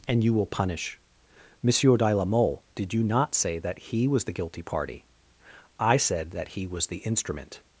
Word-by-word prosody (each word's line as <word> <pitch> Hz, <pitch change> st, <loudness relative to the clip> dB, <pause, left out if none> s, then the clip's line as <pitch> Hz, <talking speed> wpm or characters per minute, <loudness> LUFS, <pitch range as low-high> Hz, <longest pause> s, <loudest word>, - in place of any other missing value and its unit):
"And 120 Hz, -3 st, +2 dB
you 115 Hz, +1 st, +4 dB
will 105 Hz, -3 st, +1 dB
punish", 90 Hz, -5 st, -4 dB, 0.6 s
"Monsieur 125 Hz, +2 st, +6 dB
de 110 Hz, -3 st, +3 dB
la 95 Hz, -2 st, +1 dB
Mole; 115 Hz, +5 st, +1 dB
did 100 Hz, -4 st, -6 dB
you 115 Hz, 0 st, +1 dB
not 120 Hz, +7 st, +2 dB
say 85 Hz, -, +1 dB
that 90 Hz, +2 st, -6 dB
he 115 Hz, +3 st, -1 dB
was 135 Hz, -6 st, +2 dB
the -, -, -7 dB
guilty 85 Hz, 0 st, -7 dB
party?" -, -, -6 dB, 0.7 s
"I -, -, +5 dB
said 80 Hz, +1 st, 0 dB
that -, -, -8 dB
he 95 Hz, -, -4 dB
was 90 Hz, -2 st, -2 dB
the 90 Hz, +1 st, -10 dB
instrument." 110 Hz, 0 st, -3 dB
105 Hz, 190 wpm, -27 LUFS, 90-115 Hz, 0.7 s, Monsieur